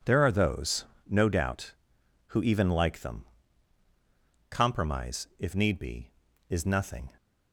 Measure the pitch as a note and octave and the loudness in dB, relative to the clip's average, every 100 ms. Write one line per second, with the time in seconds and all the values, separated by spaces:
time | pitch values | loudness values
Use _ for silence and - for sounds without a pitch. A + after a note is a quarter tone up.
0 | - C3+ C#3+ G2 D#2+ C2 D2+ - - _ | 4 4 4 4 2 2 -6 -6 -8 _
1 | - G2 A2 F#2 B1+ B1 - _ _ _ | -2 2 4 2 -2 -6 -14 _ _ _
2 | _ _ _ A2+ A#2+ G#2+ F#2+ E2+ F2 - | _ _ _ -2 2 2 2 2 0 -2
3 | B1+ A1+ - _ _ _ _ _ _ _ | -12 -12 -16 _ _ _ _ _ _ _
4 | _ _ _ _ _ - A#2+ - D#2+ C2+ | _ _ _ _ _ 0 0 2 -2 -2
5 | B1 B1 - _ F#2 F#2 G#2 F#2+ C2 A#1 | -6 -10 -12 _ -4 0 0 0 -6 -10
6 | A#1+ _ _ _ _ F2 F#2+ G2 - A#1+ | -14 _ _ _ _ -4 0 -2 -2 -10
7 | C2 _ _ _ _ | -14 _ _ _ _